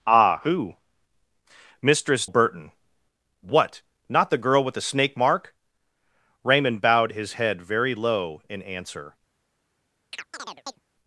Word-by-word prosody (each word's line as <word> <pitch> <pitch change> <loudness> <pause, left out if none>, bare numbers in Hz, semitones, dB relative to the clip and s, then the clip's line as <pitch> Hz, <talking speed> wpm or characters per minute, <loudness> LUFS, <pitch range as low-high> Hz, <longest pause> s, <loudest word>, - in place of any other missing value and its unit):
"Ah 115 0 +6
who?" - - -3 1.0
"Mistress 140 -3 +2
Burton." 95 -7 0 0.7
"What! - - +1 0.3
not - - +2
the - - +1
girl 135 +3 +2
with 130 - -7
the - - -6
snake 135 0 0
mark?" 125 +1 0 0.9
Raymond 130 -4 +3
bowed 115 -1 +4
his 105 -1 -8
head 110 -6 -2
very 115 +7 -2
low 105 -9 -3
in 100 -2 -11
answer. 90 -1 -12
115 Hz, 110 wpm, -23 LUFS, 100-130 Hz, 1.0 s, Ah